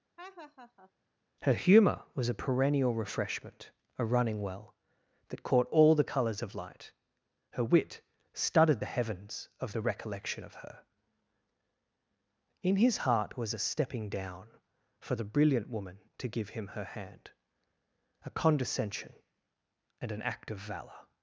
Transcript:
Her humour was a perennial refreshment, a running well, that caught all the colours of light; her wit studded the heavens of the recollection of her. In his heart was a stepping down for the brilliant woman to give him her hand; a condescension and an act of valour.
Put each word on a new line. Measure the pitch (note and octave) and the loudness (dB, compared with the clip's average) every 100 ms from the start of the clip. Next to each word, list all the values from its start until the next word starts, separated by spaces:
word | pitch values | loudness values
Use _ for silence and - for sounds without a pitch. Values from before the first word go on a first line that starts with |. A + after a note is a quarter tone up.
| _ - F#4 F#4 D4+ - A#3+ _ F#3+ _ _ _ _ _ | _ -18 -16 -14 -18 -18 -20 _ -20 _ _ _ _ _
Her | C#3+ | 0
humour | A2+ - G#3 F#3 F2+ - | 2 8 8 8 0 -8
was | - A#2+ | -4 -4
a | |
perennial | A2+ - B2+ C#3 C#3+ B2+ | -4 -2 0 2 2 0
refreshment, | A2+ G#2+ - G2+ - - _ - _ _ - | 0 -2 -4 -4 -6 -10 _ -20 _ _ -4
a | |
running | A2+ B2 A#2 G#2+ | 0 2 0 -2
well, | G2 F#2+ A2 _ _ _ _ _ _ | -4 -6 -14 _ _ _ _ _ _
that | - | -10
caught | - B2+ B2 | 2 4 4
all | D#3+ D#3 | 6 8
the | D3+ | 8
colours | C#3 C#3 A#2 G#2 | 2 0 0 -2
of | G#2 | -6
light; | G2+ F2+ - - _ _ _ _ _ _ | -6 -10 -14 -20 _ _ _ _ _ _
her | - | -4
wit | A#2+ E3 - - _ _ _ | 4 4 2 -14 _ _ _
studded | - - D#3+ D#3 A#2 | -8 2 4 6 4
the | G#2+ | -2
heavens | - A2 F#2+ G2+ - - _ | -2 -2 -4 -8 -14 -14 _
of | A2+ | -6
the | A2 | -2
recollection | G#2+ G2+ A2 G2+ - - | -2 -4 -6 -6 -8 -10
of | F#2 - | -12 -14
her. | - - _ _ _ _ _ _ _ _ _ _ _ _ _ _ _ _ _ _ | -16 -16 _ _ _ _ _ _ _ _ _ _ _ _ _ _ _ _ _ _
In | F3+ G3 | 0 4
his | B3 - | 4 4
heart | C3+ A2+ G#2 - | 2 2 0 -4
was | A2 | -4
a | G#2+ | -4
stepping | - - C#3 A#2+ G#2+ | -4 -2 -2 -2 -4
down | G2 F#2+ F2+ G#2+ - _ _ _ _ | -4 -6 -10 -16 -20 _ _ _ _
for | - A#2 | -6 -4
the | |
brilliant | G#2+ D3 D3+ C3 G#2 | 0 2 4 2 -2
woman | A2+ F#2+ F#2+ _ - | -8 -8 -14 _ -8
to | A#2+ | -6
give | A2+ G#2 | -4 -6
him | A#2 G2 | -8 -8
her | - G2 | -8 -8
hand; | - F#2+ F#2 - _ _ _ _ _ _ _ _ _ | -10 -12 -16 -20 _ _ _ _ _ _ _ _ _
a | - | -12
condescension | - D#3+ D3+ B2 - A2 - - - _ _ _ _ _ _ _ _ | 0 2 2 -2 -2 -4 -6 -12 -20 _ _ _ _ _ _ _ _
and | A#2 | -8
an | G#2+ | -6
act | A#2+ G#2 - | -6 -8 -10
of | G2+ | -10
valour. | G#2 F2+ - - - _ | -8 -10 -10 -18 -20 _